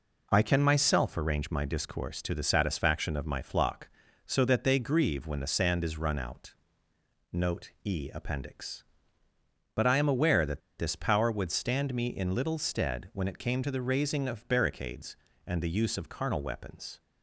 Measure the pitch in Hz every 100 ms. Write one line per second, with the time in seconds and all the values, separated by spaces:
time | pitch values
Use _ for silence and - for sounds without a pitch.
0 | _ _ _ 104 104 139 143 143 - 180
1 | 135 - 78 76 71 76 71 76 - -
2 | 67 - - 76 73 80 73 - 80 76
3 | - 76 76 67 - 92 65 - - _
4 | _ _ - - 123 123 135 135 113 160
5 | 123 69 73 71 69 - 90 87 82 78
6 | 78 71 62 65 - _ _ _ _ _
7 | _ _ _ 87 87 87 - _ 104 87
8 | 69 80 - 71 - - - - _ _
9 | _ _ _ _ _ _ _ - 120 139
10 | 147 127 160 107 73 76 _ - 80 -
11 | - 107 117 104 90 - - 131 139 123
12 | 120 - 92 98 151 160 - - 73 62
13 | - 98 95 90 123 127 135 131 123 131
14 | 147 147 135 110 _ 123 87 - 64 65
15 | - - _ _ - 90 82 90 113 -
16 | 80 - 135 85 69 57 - - - -
17 | _ _